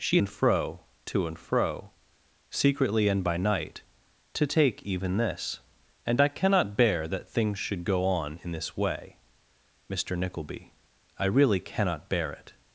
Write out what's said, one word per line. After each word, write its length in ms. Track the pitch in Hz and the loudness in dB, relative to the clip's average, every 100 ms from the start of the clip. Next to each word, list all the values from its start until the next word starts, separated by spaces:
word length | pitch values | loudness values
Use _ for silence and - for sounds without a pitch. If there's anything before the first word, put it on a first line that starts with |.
She 160 | - 180 | 2 2
and 120 | 101 | 2
fro, 520 | - 127 90 76 85 _ _ - | 2 2 4 0 -8 _ _ -4
to 200 | 110 82 | -2 -2
and 100 | 82 | -4
fro, 540 | - 127 92 78 101 _ _ _ _ _ _ | -2 0 0 -4 -10 _ _ _ _ _ _
secretly 600 | - 139 139 127 110 101 | 0 0 2 0 4 2
and 160 | 98 | 2
by 140 | 87 85 | 0 0
night, 440 | 101 95 78 - _ _ _ _ _ | 0 0 -4 -12 _ _ _ _ _
to 120 | - 147 | -4 0
take 380 | - 143 - | 2 2 0
even 340 | 101 92 95 95 | -6 -4 -2 0
this; 440 | 113 78 - - _ _ _ _ - | -2 -4 -8 -12 _ _ _ _ -2
and 140 | 120 | 2
I 80 | 143 | 2
cannot 480 | - 190 196 104 101 | 2 2 2 0 2
bear 320 | 117 85 80 | 2 2 -2
that 200 | 92 - | -6 -4
things 300 | - 107 101 | -2 0 -2
should 260 | - 92 | -4 -4
go 200 | 87 92 | 0 2
on 340 | 95 90 76 80 | 2 0 -2 -6
in 80 | 87 | -6
this 260 | 80 - - | -6 -6 -2
way, 400 | 98 80 80 - _ _ _ _ _ _ _ | -2 -2 -10 -20 _ _ _ _ _ _ _
Mister 280 | 95 - 87 | -6 -4 -2
Nickleby, 580 | 92 - 76 78 92 _ _ _ _ - | -2 -4 -8 -12 -14 _ _ _ _ -4
I 80 | 98 | 2
really 320 | 117 135 95 | 4 4 2
cannot 500 | - - 95 80 - | -2 -2 0 -2 -2
bear 240 | 90 76 | -2 -2
it. 220 | 76 - - _ | -6 -18 -20 _